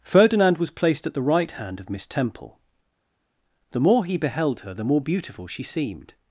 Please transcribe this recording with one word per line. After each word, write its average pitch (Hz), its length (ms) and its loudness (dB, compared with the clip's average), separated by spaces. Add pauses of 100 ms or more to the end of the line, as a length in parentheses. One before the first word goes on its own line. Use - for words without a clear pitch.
Ferdinand 196 540 6
was 165 140 -2
placed - 340 -2
at 151 80 -6
the 139 80 -4
right 160 300 0
hand 95 280 -10
of 95 100 -16
Miss 98 180 -8
Temple. - 520 -6 (1120)
The 123 80 -2
more 196 240 4
he 180 120 -2
beheld 143 440 -2
her 95 120 -12
the 104 120 -8
more 143 160 2
beautiful 139 460 -6
she - 160 -10
seemed. 101 520 -8 (160)